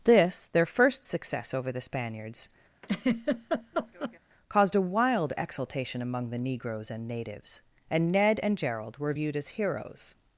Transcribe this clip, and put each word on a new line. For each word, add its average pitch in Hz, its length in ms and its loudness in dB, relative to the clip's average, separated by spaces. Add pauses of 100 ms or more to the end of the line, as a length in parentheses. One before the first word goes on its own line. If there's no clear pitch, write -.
This, 185 480 6
their 165 140 6
first - 400 2
success - 480 -4
over 131 180 -4
the 127 100 -6
Spaniards, 113 680 -8 (2000)
caused 202 260 4
a 196 60 6
wild 196 560 0
exultation 127 640 -6
among 123 280 -4
the 120 80 -6
negroes 120 540 -4
and 113 160 -8
natives; 113 540 -6 (280)
and 165 220 2
Ned 208 300 4
and 208 160 2
Gerald 113 400 -4
were 147 160 -2
viewed 147 240 -2
as 147 140 -4
heroes. - 680 -4 (220)